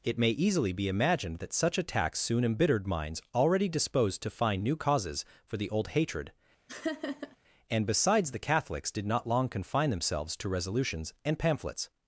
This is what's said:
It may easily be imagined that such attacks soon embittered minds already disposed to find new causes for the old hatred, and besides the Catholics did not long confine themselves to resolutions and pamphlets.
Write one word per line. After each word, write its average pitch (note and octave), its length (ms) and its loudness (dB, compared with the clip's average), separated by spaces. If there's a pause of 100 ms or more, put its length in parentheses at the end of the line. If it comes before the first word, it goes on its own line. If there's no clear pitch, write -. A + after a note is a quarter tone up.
It - 140 -2
may A#2 140 4
easily D3+ 420 2
be G2 140 0
imagined G2 520 0
that - 140 -8
such - 240 2
attacks G#2+ 420 0
soon A#2 240 2
embittered A2+ 440 2
minds D#2+ 340 -2 (140)
already F3+ 320 4
disposed C#3 540 0
to - 80 -6
find G#2 340 0
new C#3+ 140 0
causes G2+ 480 0 (200)
for - 120 -6
the G2+ 120 -2
old G#2+ 200 0
hatred, C#3+ 420 -2 (1400)
and A2 160 2
besides E3+ 460 2
the - 80 -8
Catholics C#3+ 520 -2
did G#2 140 -4
not A2+ 220 0
long B2 220 2
confine C3+ 420 0
themselves E2 460 -2
to G2+ 120 -6
resolutions F#2 640 -2 (100)
and D#3 140 -2
pamphlets. - 540 -2 (160)